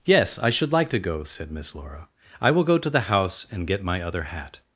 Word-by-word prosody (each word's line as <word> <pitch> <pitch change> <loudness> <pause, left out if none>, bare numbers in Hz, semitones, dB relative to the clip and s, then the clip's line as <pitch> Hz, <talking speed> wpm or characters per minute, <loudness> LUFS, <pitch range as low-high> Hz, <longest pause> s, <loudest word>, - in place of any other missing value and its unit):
"Yes, 190 +2 +5
I 115 - +3
should 120 +6 +1
like 165 -1 +3
to 120 - 0
go," 85 -5 -5
said 75 0 -9
Miss 75 0 -9
Laura, 75 +1 -15 0.3
"I - - +5
will 175 +4 +4
go 170 0 +4
to 160 -2 -3
the 145 -2 +3
house 95 -3 0
and 90 -6 -6
get 95 0 -1
my 90 0 -2
other 85 0 -5
hat." 80 -2 -11
95 Hz, 255 wpm, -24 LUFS, -, 0.3 s, Yes